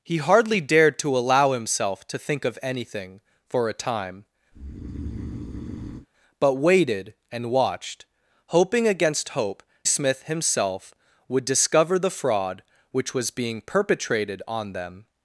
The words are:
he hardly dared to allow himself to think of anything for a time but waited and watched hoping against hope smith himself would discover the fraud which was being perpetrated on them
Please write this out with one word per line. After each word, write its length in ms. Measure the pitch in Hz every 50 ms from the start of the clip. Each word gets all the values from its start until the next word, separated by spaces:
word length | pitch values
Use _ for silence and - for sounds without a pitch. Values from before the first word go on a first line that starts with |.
| _
he 140 | - 170
hardly 440 | 160 139 156 190 226 233 220 220 190
dared 380 | 147 123 156 160 160 151 131 -
to 180 | - 147 131
allow 340 | 127 120 127 131 135 143 139
himself 560 | 131 120 113 - - - 113 98 95 - -
to 100 | - -
think 280 | 127 - - 151 135 -
of 140 | 127 110 -
anything 600 | - 131 131 127 113 - - 104 95 92 92 101 _ _ _ _ _
for 220 | _ - 127 117 110
a 40 | 104
time 520 | - - 135 120 107 95 92 92 98 107 _ _ _ _ _ _ - - - - - - - - - - - - - - - - - - - - - - - - - - - - - - _ _ _ _ _ _ _
but 160 | 139 139 131
waited 600 | 135 143 170 190 190 165 127 107 98 92 107 _ _ _ _
and 200 | - 117 120 117
watched 540 | 120 131 123 101 90 - - - - _ - _ _ _ _ _ _ _ _
hoping 400 | _ - 170 185 180 240 240 226
against 420 | 220 202 160 175 156 151 - - -
hope 340 | - 143 110 98 101 - _ _ _ _ _
smith 380 | - - - 147 135 131 - -
himself 720 | - 160 165 151 - - - 101 98 95 95 - - _ _ _ _ _ _ _
would 180 | _ 123 135 123
discover 520 | 131 135 - - - - 156 160 160 185
the 140 | 185 175 185
fraud 520 | - - - 131 110 101 95 92 92 92 _ _ _ _ _ _
which 220 | - 131 127 - -
was 180 | 135 117 -
being 300 | _ - 120 117 113 110
perpetrated 840 | _ - - 196 202 - 185 - - - 120 110 104 98 98 92 -
on 260 | - 113 113 107 101 92
them 320 | 92 90 87 90 95 107 _ _ _